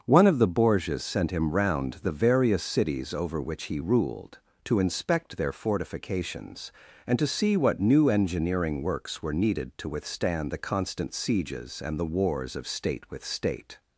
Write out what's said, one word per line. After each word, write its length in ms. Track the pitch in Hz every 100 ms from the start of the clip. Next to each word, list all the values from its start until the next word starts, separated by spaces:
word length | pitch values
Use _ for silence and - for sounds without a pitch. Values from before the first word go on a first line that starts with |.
| -
One 180 | 147
of 140 | 202 139
the 80 | 104
Borgias 560 | 85 113 101 82 67
sent 260 | - 104 85
him 220 | 87 80
round 480 | 87 101 76 67 -
the 100 | 92
various 520 | 76 117 131 123 95
cities 500 | - - 80 67 65
over 260 | 78 85 78
which 260 | 67 78
he 140 | - 76
ruled, 640 | 80 120 73 53 - - _ _
to 160 | - 107
inspect 580 | 92 - - 170 _ -
their 140 | 73
fortifications, 1200 | - 113 101 82 78 - 92 85 - 52 - - - - -
and 140 | - 120
to 80 | 147
see 300 | - 214 202
what 240 | 127 -
new 280 | 101 147 147
engineering 720 | 104 95 87 85 90 82 71
works 400 | 80 76 - -
were 100 | 80
needed 440 | 76 107 87 65 -
to 100 | 80
withstand 640 | 73 - - 95 82 73
the 60 | -
constant 540 | - 98 92 - -
sieges 680 | - - 107 71 64 62 -
and 140 | 71 78
the 80 | 82
wars 480 | 85 95 71 65
of 100 | 71
state 460 | - - - 67 -
with 140 | 71
state. 540 | - - 92 64 - - _